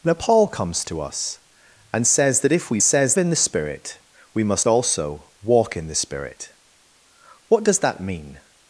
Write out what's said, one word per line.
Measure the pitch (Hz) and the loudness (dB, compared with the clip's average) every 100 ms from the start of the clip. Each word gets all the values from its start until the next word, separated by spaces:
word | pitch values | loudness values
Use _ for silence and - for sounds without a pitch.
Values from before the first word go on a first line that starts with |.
Now | 165 | 0
Paul | 170 - 226 208 | 0 4 4 4
comes | - 90 85 | 0 -4 -4
to | - 82 | -6 -8
us | 71 - - - _ _ _ _ _ | -6 -6 -8 -10 _ _ _ _ _
and | 113 117 | 0 2
says | - 139 127 | 4 2 4
that | 139 | 2
if | 170 - | 2 0
we | 107 | 0
says | - 143 135 196 | 2 2 2 2
in | 175 | 2
the | 160 | 0
Spirit | - 87 76 69 - - _ _ - | 0 -2 -4 -8 -12 -18 _ _ -6
we | 110 | -2
must | 107 98 120 | 0 2 2
also | 117 120 - 76 73 - _ | 2 2 -4 -6 -8 -16 _
walk | 104 120 110 87 | 2 2 2 -4
in | 80 | -6
the | |
Spirit. | 76 - 69 65 - - _ _ _ _ _ _ _ - - _ | -6 -6 -8 -10 -14 -20 _ _ _ _ _ _ _ -20 -20 _
What | 220 | 0
does | 214 190 | 2 0
that | 139 - | -2 -2
mean? | 95 87 73 69 _ _ | -8 -8 -12 -20 _ _